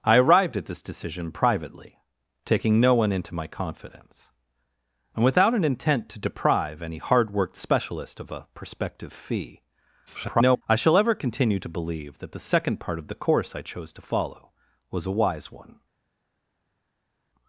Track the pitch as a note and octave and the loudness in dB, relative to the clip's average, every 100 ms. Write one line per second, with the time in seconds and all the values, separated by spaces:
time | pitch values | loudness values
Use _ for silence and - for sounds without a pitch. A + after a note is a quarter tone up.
0 | - A#2 C3 F3+ F3+ A2 - F2+ - F2 | 6 4 6 4 4 -4 -6 -8 -8 -8
1 | F2 E2+ E2 - B2 G2+ D#2 - - _ | -8 -6 -8 0 2 2 -4 -14 -20 _
2 | _ _ _ _ - G#2+ A2+ G#2+ B2+ A#2+ | _ _ _ _ 0 0 4 4 6 4
3 | G#2+ F#2+ - E2+ D#2 - F2+ - - - | 2 0 -4 -8 -8 -6 -6 -6 -14 -18
4 | _ - - _ _ _ _ _ _ _ | _ -20 -20 _ _ _ _ _ _ _
5 | _ - B2 D#3 G3+ A#3+ D#3 B2+ D#3 C3+ | _ 0 2 4 4 4 0 0 0 0
6 | A2 G#2+ - - D#3 A#2 D2+ D#2 E2 D#2+ | -2 -8 -8 0 2 2 0 -6 -8 -8
7 | - B2+ A2 G2+ F#2+ - - C3 - E2 | 2 4 4 0 0 -2 0 0 0 -8
8 | C#2+ - - D2+ - - - - G2 _ | -8 -10 -10 -10 -12 -14 -14 -6 -6 _
9 | D2+ - - A2 C2 - _ _ _ _ | -14 -14 -6 -6 -6 -14 _ _ _ _
10 | - - - - B2+ B2 - A2+ D#3+ F3 | -14 -10 0 4 4 4 2 4 6 4
11 | A3 G#3+ C3 - A#2+ G2 - E2+ E2 E2 | 2 -2 -4 0 0 0 -2 -6 -4 -6
12 | D2 - - - - E3+ D#3 G#2 - E2 | -8 -12 -12 -10 0 0 0 -6 -4 -6
13 | D2+ - - D3 - D2 D2 F2+ D#2+ - | -6 -4 0 0 0 -10 -10 -12 -12 -16
14 | - A2 D#2 - _ _ _ _ _ F#2 | -4 -2 -2 -8 _ _ _ _ _ -6
15 | F2 G2+ G2+ D#2+ - - - - _ _ | -2 0 0 0 -10 -14 -20 -20 _ _
16 | _ _ _ _ _ _ _ _ _ _ | _ _ _ _ _ _ _ _ _ _
17 | _ _ _ _ | _ _ _ _